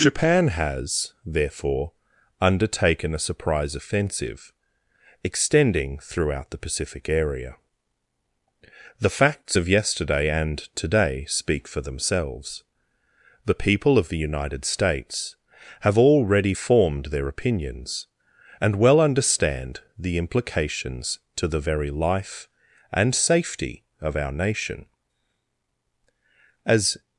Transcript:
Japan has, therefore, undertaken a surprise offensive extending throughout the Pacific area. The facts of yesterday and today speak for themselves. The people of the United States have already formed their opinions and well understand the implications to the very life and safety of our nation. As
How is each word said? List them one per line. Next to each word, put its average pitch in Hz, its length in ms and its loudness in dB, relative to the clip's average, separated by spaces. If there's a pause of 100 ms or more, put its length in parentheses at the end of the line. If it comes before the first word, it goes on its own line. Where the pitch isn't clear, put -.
Japan 160 460 4
has, 73 640 -4 (100)
therefore, 73 680 -2 (580)
undertaken 92 640 0
a 78 120 -6
surprise 76 500 -4
offensive 92 760 -6 (720)
extending 85 760 2
throughout 73 500 -4
the - 140 -12
Pacific - 440 -8
area. 71 480 -2 (1400)
The 101 160 0
facts - 420 2
of 92 200 4
yesterday 76 540 0
and 78 280 0 (160)
today 80 540 0
speak - 400 -4
for - 140 -6
themselves. 67 840 -6 (840)
The - 160 -2
people 110 360 4
of 92 100 2
the 78 160 -2
United 73 400 -6
States - 720 -4 (460)
have 104 160 4
already 101 560 6
formed 85 560 2
their 69 200 -2
opinions 69 760 -4 (540)
and 104 160 2
well 123 240 6
understand 76 800 0 (180)
the 85 200 -2
implications 78 1000 -4 (180)
to 87 100 -2
the 78 140 -2
very 76 300 -2
life 85 580 -4 (420)
and 117 240 0
safety - 720 -2 (160)
of 78 160 -2
our 69 160 -2
nation. 95 540 -4 (1800)
As 110 320 2 (220)